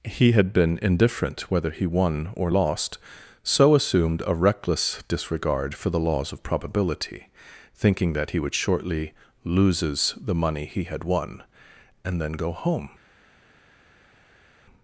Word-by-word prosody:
He 120 +1 +4
had 100 -5 +4
been 85 -4 +3
indifferent 105 +3 +1
whether 85 -3 0
he 85 +5 -3
won 85 -1 0
or 90 -2 -2
lost, 85 -4 0 0.5
so 145 +2 +7
assumed 85 - +2
a - - +1
reckless 100 +4 +1
disregard 70 +1 -2
for - - -4
the 85 - 0
laws 80 -4 -1
of - - -13
probability, 95 -7 -3 0.4
thinking 95 -5 +2
that 75 0 -3
he - - -1
would - - -4
shortly 80 -3 -1 0.3
loses 85 -5 +2
the 90 - -3
money 80 -3 -1
he - - -5
had - - -8
won - - -3 0.6
and 90 -3 -3
then 75 0 -4
go 80 +2 -4
home. 85 - -3
85 Hz, 140 wpm, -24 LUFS, 80-95 Hz, 0.6 s, so